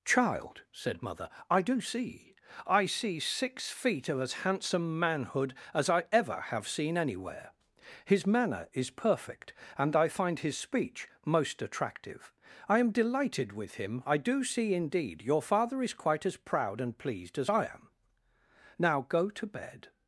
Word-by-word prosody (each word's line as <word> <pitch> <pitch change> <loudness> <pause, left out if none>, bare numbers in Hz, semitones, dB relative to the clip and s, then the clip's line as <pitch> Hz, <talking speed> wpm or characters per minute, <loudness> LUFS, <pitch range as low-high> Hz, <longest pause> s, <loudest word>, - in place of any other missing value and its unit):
"Child," 250 -1 +2
said - - -5
mother, - - -7 0.2
"I - - +6
DO 250 +5 +1
see! 235 +3 -6 0.3
I 200 -2 +5
see 185 -4 -1
six 255 - -1
feet 200 - -1
of 145 -4 0
as 130 -1 -3
handsome 180 -3 0
manhood 135 -5 0 0.2
as 185 - +3
I 170 0 +4
ever 225 +1 +3
have - - -4
seen 160 +2 -1
anywhere. 120 - -4 0.5
His 195 -1 +4
manner 235 +3 +2
is 130 -1 -2
perfect, 130 - -1 0.2
and 140 +3 +2
I 160 +1 +7
find 175 -2 -1
his 145 -2 -2
speech - - -3 0.2
most - - +1
attractive. - - -6 0.3
I 205 +3 +6
am 240 -2 +4
delighted 230 - +1
with 105 -1 -9
him. 115 +6 -5
I 150 +1 +4
do 250 - +1
see 230 -5 +1
indeed! 165 - -2
Your 150 +7 +2
father 235 - +2
is 235 - -1
quite 155 +3 0
as 190 - -1
proud - - -2
and 120 -2 -4
pleased 90 -11 -7
as - - +1
I - - +4
am. - - -13 0.9
Now 165 -5 +4
go 170 +8 +1
to 210 +2 -7
bed." 215 - -12
170 Hz, 165 wpm, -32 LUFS, 140-220 Hz, 0.9 s, I